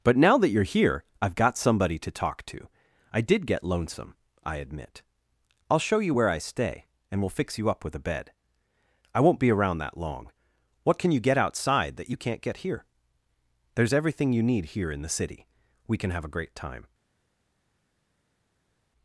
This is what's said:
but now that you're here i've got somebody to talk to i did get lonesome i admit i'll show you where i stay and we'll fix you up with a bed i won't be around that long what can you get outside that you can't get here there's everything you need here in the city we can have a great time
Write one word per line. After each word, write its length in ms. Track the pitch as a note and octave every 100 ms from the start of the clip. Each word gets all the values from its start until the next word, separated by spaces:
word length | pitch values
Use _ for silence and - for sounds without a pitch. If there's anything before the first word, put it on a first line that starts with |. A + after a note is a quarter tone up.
but 140 | A#2+ A#2+
now 200 | E3+ C4
that 120 | F3+
you're 140 | G#2
here 400 | F#2+ G#3+ D#3 C#2 _ _
i've 140 | G2+
got 220 | - A2+ -
somebody 420 | A#2+ A2 F2+ D#2+
to 120 | -
talk 340 | - D#2+ - -
to 200 | - - _ _ _ _
i 80 | A2
did 240 | A2+ G#3+
get 180 | C3+ F#2+
lonesome 520 | F2+ F2 E2 - - - _ _
i 120 | -
admit 480 | D2 C#2+ D3+ - - _ _ _ _ _ _ _
i'll 100 | D#3+
show 200 | - A3
you 160 | G3
where 160 | B2 A2
i 100 | D#2+
stay 460 | - - G#2+ - _ _ _
and 100 | G2
we'll 100 | G2
fix 280 | - - -
you 120 | G#2+
up 140 | F#2+
with 100 | D#2+
a 100 | D2
bed 280 | D#2 C#2+ - _ _ _ _ _ _ _ _
i 60 | A2+
won't 200 | D#3 B2+
be 100 | B2+
around 280 | G2+ G2 E2
that 180 | D2 E2+
long 340 | E2 C2 C#2 _ _ _ _ _
what 160 | - F3
can 120 | F3+
you 100 | C#3+
get 180 | A#2 C#3
outside 580 | F#2 - - C3+ D2+ B1
that 140 | -
you 60 | B2
can't 260 | B2 A2+
get 160 | B2 -
here 260 | F#3 B2 _ _ _ _ _ _ _ _ _
there's 200 | - A#2
everything 380 | C#3 D#3+ - C#3
you 100 | A#2
need 340 | A#2 A#2+ D#2 G#2+
here 140 | E2
in 120 | D2
the 60 | D#2
city 380 | - D#2+ - _ _ _ _ -
we 100 | A2
can 140 | F#2+
have 140 | F2
a 100 | D#2
great 200 | E2 D#2+
time 340 | - D#2 A#1+ G#1+ _ _ _ _ _ _ _ _ _ _ _ _ _ _ _ _ _ _ _ _ _